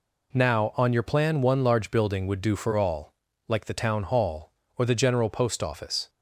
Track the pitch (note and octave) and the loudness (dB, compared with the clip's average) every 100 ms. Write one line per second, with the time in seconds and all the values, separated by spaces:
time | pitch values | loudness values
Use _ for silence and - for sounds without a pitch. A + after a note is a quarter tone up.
0 | _ _ _ B2+ B2+ A2+ A2 - B2 A#2+ | _ _ _ 0 2 2 0 0 2 2
1 | - D3 D#3 D#3 B2+ C3+ B2 A#2 F#2+ A#2 | 0 0 0 2 2 2 2 2 2 0
2 | G#2 G2 F#2+ G2 G#2 G2+ A2+ G#2+ F#2+ D2+ | 0 -2 -2 -2 -2 -2 0 0 0 -2
3 | D2 _ _ _ - A2 - G#2 A2+ G#2+ | -10 _ _ _ -4 -4 -4 -4 -2 -2
4 | F#2+ B2+ F#2+ D#2 - _ _ - B2 A2+ | 0 0 0 -4 -14 _ _ -4 0 2
5 | B2+ B2 A2 - A#2+ - D#2+ C#2+ - - | 2 2 -2 0 -2 -2 -8 -8 -8 -8
6 | - _ | -8 _